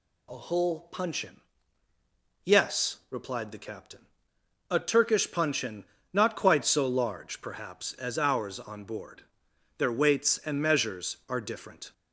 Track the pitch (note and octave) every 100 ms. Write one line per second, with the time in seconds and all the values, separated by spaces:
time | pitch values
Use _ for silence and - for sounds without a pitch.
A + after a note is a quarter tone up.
0 | _ _ - B2+ - F3 F3 D#3 - -
1 | F3+ C3+ G#2 - _ _ _ _ _ _
2 | _ _ _ _ - G3 C3 - - -
3 | _ B2 - B2 G#2+ G2+ - G2 - -
4 | _ _ _ _ _ _ _ F3 - A#3
5 | A3+ G#3+ - F3 D#3 C3+ B2 G#2+ - _
6 | _ G3 A3 A3 F#3+ D#3 - D3+ C3+ B2+
7 | A#2+ F2 - - A#2+ G#2 G2+ F2+ - -
8 | B2 A#2+ D3 B2+ G#2 F#2 G#2+ G#2 G2+ A2
9 | F2 - - _ _ _ _ _ C3+ A#2
10 | D3 C#3 - - D#3 C#3+ D#3 D#3 A2+ F#2
11 | - - - B2+ A2 G#2+ G#2 G2 - _
12 | _